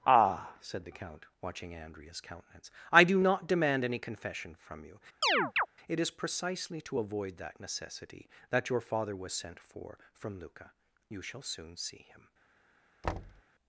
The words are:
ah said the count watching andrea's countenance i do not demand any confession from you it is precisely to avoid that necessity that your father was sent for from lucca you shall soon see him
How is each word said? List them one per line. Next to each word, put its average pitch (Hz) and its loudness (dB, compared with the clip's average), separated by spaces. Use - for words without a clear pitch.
ah 104 6
said - -10
the 87 -14
count 78 -12
watching 87 -10
andrea's 80 -14
countenance - -16
i 170 12
do 190 6
not 185 6
demand 151 4
any 120 -2
confession 95 -8
from 78 -16
you 87 -20
it 165 -2
is 170 0
precisely 175 -6
to - -4
avoid 101 -2
that 85 -10
necessity - -12
that 123 0
your 120 2
father 110 -2
was 92 -8
sent 85 -10
for - -16
from 101 -10
lucca - -16
you 98 -10
shall 120 -12
soon 85 -12
see - -12
him - -20